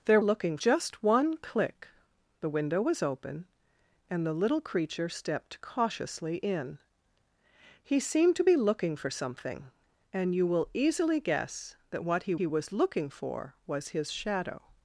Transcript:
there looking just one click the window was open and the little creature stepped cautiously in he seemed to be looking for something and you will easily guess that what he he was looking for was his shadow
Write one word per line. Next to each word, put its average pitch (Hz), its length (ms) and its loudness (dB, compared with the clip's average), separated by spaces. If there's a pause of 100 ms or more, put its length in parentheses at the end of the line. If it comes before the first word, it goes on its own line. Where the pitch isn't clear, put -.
there 214 140 8
looking 202 400 2
just - 460 0
one 269 340 4
click - 520 -2 (520)
the 160 80 -4
window 151 320 0
was 302 220 0
open 147 440 -4 (640)
and 170 160 0
the 160 80 2
little 226 280 2
creature 170 480 -2
stepped - 520 -6
cautiously - 760 -4
in 156 420 -4 (1040)
he 277 180 2
seemed 339 360 4
to 359 80 2
be 359 140 6
looking 202 400 0
for 135 140 -4
something 131 600 -8 (420)
and 185 220 0
you 180 120 4
will 170 260 0
easily 311 460 2
guess - 560 -4 (160)
that 170 140 -6
what 175 180 0
he 185 120 -2
he 160 120 0
was 151 260 -2
looking 202 360 0
for 131 460 -10 (120)
was 147 240 -6
his 151 200 -4
shadow 190 520 -4 (220)